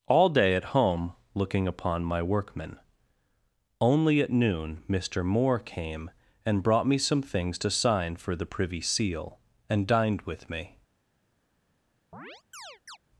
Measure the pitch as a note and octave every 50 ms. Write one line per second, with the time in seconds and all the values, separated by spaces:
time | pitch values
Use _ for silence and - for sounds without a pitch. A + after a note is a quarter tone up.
0 | _ - B2 D#3 F3+ F#3 D3+ C3 G2+ F#2+ F#2 F#2 - - - C#3 A#2+ G2 F2 E2+
1 | E2+ F2 - _ _ _ _ G2+ G2 - - G2 F#2+ F#2 F2 - - F#2 E2+ E2+
2 | E2+ E2+ E2+ E2+ E2+ F2 G2+ G#2 G2 - - D#2 D#2+ D#2 - - _ _ _ _
3 | _ _ _ _ _ _ _ _ _ _ _ _ _ _ _ _ A2+ A#2+ C#3 D#3
4 | D#3+ D#3 D3+ D3 C#3 - A2+ A#2+ A#2+ A2 F2+ D#2+ D#2 D#2+ D#2+ D#2+ - - G2 F#2
5 | - - - G2 F2+ F2+ G2 A#2 B2+ C3 B2+ A2 - - - F2+ E2 D#2+ D#2 D#2
6 | D#2+ E2+ _ _ _ _ _ _ _ A2+ G#2 G2 F2+ A2+ A2 A2+ F2+ C3 C#3 C3+
7 | - - D3+ C#3+ C3+ - - F#2+ F2 F2+ F2 - - G#2 - - - B2 A2 F#2+
8 | F2 E2+ E2+ - - - F2+ E2 - - - - F#2+ E2 F2+ E2 - - - -
9 | A2+ F#2+ E2 D#2 E2 E2+ - _ _ _ _ _ _ _ A2 G#2 G2 G2 A#2+ A2+
10 | A2+ G#2+ G#2 F#2 - G2 D#2+ - - - E2 D#2+ D#2 - _ _ _ _ _ _
11 | _ _ _ _ _ _ _ _ _ _ _ _ _ _ _ _ _ _ _ _
12 | _ _ - A3 D4 A4 D5+ - _ _ - - A5 E5+ B4+ G4+ _ - A5+ G5+
13 | _ _ _